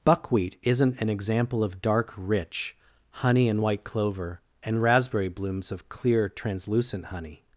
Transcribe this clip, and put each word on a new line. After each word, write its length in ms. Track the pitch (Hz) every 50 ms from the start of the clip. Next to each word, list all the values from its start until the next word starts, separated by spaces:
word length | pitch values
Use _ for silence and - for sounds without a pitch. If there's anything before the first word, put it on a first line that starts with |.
| _
Buckwheat 520 | 160 170 - - - 123 107 90 92 - _ -
isn't 360 | 120 123 127 139 131 127 -
an 100 | 113 110
example 540 | 107 98 98 107 110 117 120 123 123 113 107
of 160 | 98 92 95
dark, 320 | - 113 107 113 113 - -
rich 580 | 98 92 95 107 98 82 - - - - - - _ _ _ _ _ _ _
honey 360 | _ - - 127 123 127 123
and 140 | 113 107 107
white 240 | 110 107 104 101 _
clover 580 | - - 110 104 104 98 95 90 87 90 - _ _ _ _
and 180 | - 110 113 113
raspberry 480 | 113 117 120 131 127 123 - 107 95 92
blooms 440 | 87 98 98 98 95 95 95 -
of 160 | 98 90 - _
clear, 400 | - - - 123 117 113 104 98
translucent 800 | _ - - 110 98 92 - 104 104 117 120 - - 92 82
honey. 360 | - 95 87 82 78 76 - _ _ _